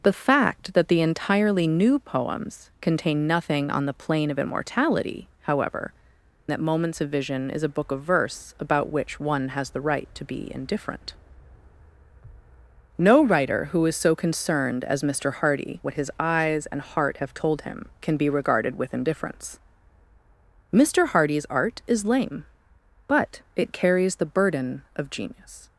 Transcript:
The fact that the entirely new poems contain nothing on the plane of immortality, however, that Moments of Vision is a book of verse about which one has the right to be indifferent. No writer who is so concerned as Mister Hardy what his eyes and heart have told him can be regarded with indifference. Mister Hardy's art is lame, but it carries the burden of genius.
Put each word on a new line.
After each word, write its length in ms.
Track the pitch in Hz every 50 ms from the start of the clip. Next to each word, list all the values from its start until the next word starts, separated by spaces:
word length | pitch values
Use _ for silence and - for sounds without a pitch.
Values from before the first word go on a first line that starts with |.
| -
The 100 | 202 190
fact 600 | - - - 269 285 247 - - - - - -
that 140 | 180 170
the 140 | - 175 165
entirely 640 | 165 160 160 - - - 196 202 214 214 202 180 170
new 320 | 160 160 165 196 240 277 277
poems 720 | _ - - 131 120 - - - - - - - - - _ _
contain 460 | - 180 165 156 - 170 151 147 151
nothing 420 | 156 165 170 - - 151 143 143 147
on 160 | - 143 143
the 140 | 139 139 -
plane 320 | - - 160 156 151 147
of 80 | 143 139
immortality, 880 | 135 - 120 - - - - 240 277 320 - - - - - - - _ _ _
however, 520 | _ - 147 139 110 - - - - - _ _ _ - _ _ _ _ _ _ _ -
that 120 | 147 -
Moments 400 | 156 156 160 160 170 165 160 -
of 100 | 160 143
Vision 400 | 147 143 131 135 139 131 131 135
is 140 | - 151 156
a 100 | 147 -
book 160 | 151 147 -
of 120 | 139 135
verse 520 | 143 160 185 170 117 - - - - - - -
about 320 | - - 151 147 - -
which 260 | - 147 - - - -
one 320 | 147 147 151 139 131 131
has 200 | 131 139 131 -
the 100 | - 135
right 280 | 139 151 147 131 - - -
to 100 | - 147
be 280 | - - - - - -
indifferent. 600 | 131 131 127 - 214 - - - - - - - - - - - - - - - - - - - - - - _ - - - - - - - - - - - - - - _ - - - _ _ -
No 240 | 170 196 233 302 311
writer 420 | 233 180 147 135 - - - - 147
who 120 | - 170 160
is 100 | 160 156
so 180 | - - 170 165
concerned 680 | - - 135 127 - - - 160 143 135 123 120 123 127
as 180 | - 143 139
Mister 300 | 143 143 139 - - 139
Hardy 480 | 135 - - 151 143 - - - - 175
what 120 | - - -
his 160 | - 139 - - -
eyes 460 | 160 165 165 160 160 156 156 151 147 -
and 140 | - 143
heart 340 | 139 - - 160 147 135 -
have 180 | - 143 - -
told 280 | - - 160 156 -
him 260 | - - - - - - - _
can 160 | - - 156
be 140 | 143 147 147
regarded 480 | 139 143 135 - 127 110 110 127 127 -
with 160 | 127 - -
indifference. 640 | 123 131 156 156 - - - - - - - - - _ _ _ _ _ _ _ _ _ _ _ _ _ _ _ _ _ _ _ - _ _
Mister 360 | - 208 294 - - 359 349
Hardy's 400 | 277 - 175 156 147 147 147 -
art 360 | - - 131 147 226 - - - -
is 180 | 240 214 202
lame, 400 | 208 240 269 233 - 143 156 147 - _ _ _ _ _ _ _ _ _ _ _ -
but 320 | 277 294 - - - - _ _ _
it 160 | - - -
carries 440 | - - - 180 180 185 185 185 -
the 160 | - 175 151
burden 500 | - 190 196 196 156 135 127 127 127 139 - _ _
of 160 | - 143 139
genius. 560 | - - 101 - - - 185 - - - - _ _